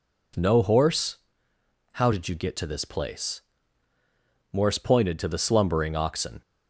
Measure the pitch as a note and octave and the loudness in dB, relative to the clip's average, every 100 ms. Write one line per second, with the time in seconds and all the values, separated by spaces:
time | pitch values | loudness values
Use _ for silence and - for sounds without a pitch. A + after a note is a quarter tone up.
0 | _ _ _ - F#2 A#2 F#2+ A2+ D#3 - | _ _ _ -2 4 4 6 4 4 0
1 | - - _ _ _ _ _ _ _ - | -4 -8 _ _ _ _ _ _ _ 0
2 | B2 G2+ E2+ D#2+ F#2 - D#2+ D2 - - | 0 0 -4 -4 -4 -6 -8 -6 -6 -6
3 | C2+ G#1+ - - _ _ _ _ _ _ | -6 -6 -10 -10 _ _ _ _ _ _
4 | _ _ _ _ _ G2 G#2 - - B2 | _ _ _ _ _ -2 0 -2 2 4
5 | F#2+ E2 F2 E2 - A2+ G2 D#2+ D#2 D#2 | 4 -2 -4 -4 2 2 2 0 -2 -2
6 | D#2 - - A#1+ _ _ | -4 -4 -8 -10 _ _